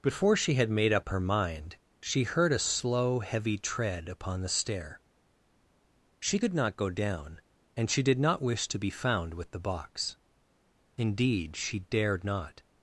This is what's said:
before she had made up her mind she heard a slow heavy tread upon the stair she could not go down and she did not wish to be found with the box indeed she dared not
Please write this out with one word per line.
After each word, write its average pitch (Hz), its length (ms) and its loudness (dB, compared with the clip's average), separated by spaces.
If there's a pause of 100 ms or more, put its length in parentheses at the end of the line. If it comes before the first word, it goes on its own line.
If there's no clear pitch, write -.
before 196 320 4
she - 200 2
had 117 160 4
made 107 200 4
up 104 180 2
her 95 100 0
mind 90 580 0 (240)
she - 220 0
heard 165 280 2
a 131 60 2
slow 123 640 0
heavy 110 400 -2
tread 90 500 -4
upon 92 320 -4
the 92 80 -4
stair 87 500 -4 (1200)
she - 200 0
could 208 160 0
not 123 240 0
go 98 120 0
down 87 520 -4 (340)
and 117 160 0
she 139 120 2
did 127 160 4
not 151 220 2
wish 120 280 -2
to 101 100 -4
be 98 120 0
found 87 440 0
with 87 160 -8
the 95 80 -10
box - 580 -6 (800)
indeed 107 600 2
she - 240 -4
dared 104 440 0
not 98 380 -4 (200)